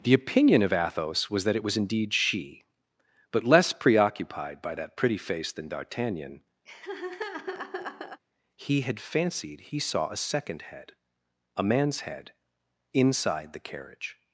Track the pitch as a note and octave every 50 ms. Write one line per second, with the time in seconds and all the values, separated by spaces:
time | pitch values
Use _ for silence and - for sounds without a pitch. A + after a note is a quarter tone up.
0 | - B2 C3 B2+ - - - C4 D4 C#4 F3+ A#2+ G2+ F#2 F#2 E2+ E2+ E2 - F2
1 | D#2+ D#2 D#2+ - - - - G2 F#2 G#2+ G#2 A2 - G#2 G2 A2 G#2 F#2+ A2 A2
2 | A2 G#2 - - - - - G2 D2 C#2 - - _ _ _ _ _ _ _ _
3 | _ _ _ _ _ _ - A2+ G#2+ A#2+ D3+ E3+ - - - - - C#3 A2 G#2+
4 | G2+ G#2 - - F2+ - - - D2 D2 D2 C#2+ - E2+ E2 D#2+ D#2+ D2+ _ -
5 | - B2 A2 F#2 - - F#2 E2 D#2+ - - - D#2+ D2+ D#2+ C#2+ C#2 _ - A#2+
6 | A#2+ A#2+ G2 D#2+ C#2+ C2+ C#2 C2+ _ _ _ _ _ - - - - F#4 G4 -
7 | E4+ F#4 F4+ F4+ G#4+ G#4 F#4 D#4 - F#4+ F4+ - - - - F4+ F4+ - - -
8 | D#4 - - _ _ _ _ _ _ _ _ _ - - C#3+ C#3+ B2+ B2 A#2+ G#2+
9 | - - - D3+ E3+ F3+ - - - D#2 D2+ C#2+ - - - D3 - - - F#2+
10 | D#2 - - - - - - D3 - - E2+ D2+ - - - - - - _ _
11 | _ _ _ _ _ _ _ _ _ _ _ - G2 G2+ A#2 C3+ C#3+ D3 - -
12 | - - D2 C2+ - - _ _ _ _ _ _ _ _ _ _ _ _ - C3+
13 | B2+ C3+ C3 - - G2 D#2+ D#2 D#2 D2+ D2+ D#2+ _ - - C#2+ C2+ C#2 - _
14 | - - - _ _ _